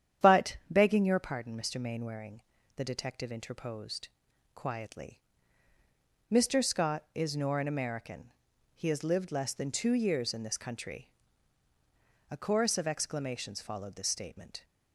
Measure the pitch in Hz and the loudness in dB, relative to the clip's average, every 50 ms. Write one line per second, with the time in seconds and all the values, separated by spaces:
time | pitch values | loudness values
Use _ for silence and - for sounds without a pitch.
0 | _ _ _ _ - 196 190 180 - - - - - - 165 196 208 202 214 214 | _ _ _ _ 10 10 10 10 6 0 -10 -10 -12 2 6 6 8 8 6 4
1 | 196 185 185 185 - - 143 120 117 120 113 113 110 - - 131 123 120 117 117 | 4 4 4 2 0 -2 -6 -6 -6 -6 -8 -6 -6 -6 -6 -4 -4 -4 -4 -4
2 | 117 113 113 110 107 107 104 113 _ _ _ _ _ _ _ - 135 131 123 - | -6 -6 -8 -8 -10 -12 -14 -18 _ _ _ _ _ _ _ -6 -4 -4 -4 -4
3 | - 131 - - 131 117 117 117 - - 120 - - 123 113 107 104 113 - - | -6 -8 -6 -6 -8 -6 -6 -8 -8 -10 -12 -8 -8 -8 -8 -8 -10 -10 -10 -10
4 | - - _ _ _ _ _ _ _ _ _ - - 139 117 113 110 - - - | -10 -14 _ _ _ _ _ _ _ _ _ -8 -6 -6 -6 -6 -8 -12 -12 -14
5 | 69 - - _ _ _ _ _ _ _ _ _ _ _ _ _ _ _ _ _ | -14 -14 -16 _ _ _ _ _ _ _ _ _ _ _ _ _ _ _ _ _
6 | _ _ _ _ _ _ 208 240 240 - - 269 240 - - - 170 151 151 156 | _ _ _ _ _ _ 4 4 4 6 2 2 2 2 0 0 0 0 0 -4
7 | _ _ _ - 160 151 143 147 143 139 143 143 143 147 147 143 131 120 117 113 | _ _ _ -4 -4 -2 -2 -2 0 0 0 0 0 -2 -2 -2 -2 -4 -6 -8
8 | _ - 98 71 - 120 _ _ _ _ _ _ _ _ _ _ - 160 151 143 | _ -12 -14 -14 -16 -20 _ _ _ _ _ _ _ _ _ _ 0 0 0 0
9 | - 156 170 190 185 170 147 139 135 - - - 139 139 - - - 233 247 247 | 2 0 0 0 0 -2 -4 -4 -4 -4 -4 -4 -6 -4 -4 0 0 2 2 2
10 | 226 202 165 131 120 - - 113 110 107 - - - 127 120 - - - 71 - | 2 2 2 0 0 -4 -6 -6 -6 -6 -6 -6 -6 -8 -8 -8 -8 -10 -12 -12
11 | - _ _ _ _ _ _ _ _ _ _ _ _ _ _ _ _ _ _ _ | -14 _ _ _ _ _ _ _ _ _ _ _ _ _ _ _ _ _ _ _
12 | _ _ _ _ _ _ 147 - - - 208 214 233 226 - 185 156 156 151 - | _ _ _ _ _ _ -14 -8 -2 2 2 4 4 2 0 0 -2 -2 -2 -4
13 | - - - 147 139 131 123 - - 107 101 - - - 107 101 98 101 92 - | -4 -4 -4 -4 -4 -4 -6 -6 -8 -10 -10 -10 -8 -8 -8 -8 -8 -10 -12 -6
14 | 95 - - - 101 82 - - 85 - - - - _ _ _ _ _ | -4 -4 -4 -4 -8 -12 -12 -16 -18 -16 -16 -18 -18 _ _ _ _ _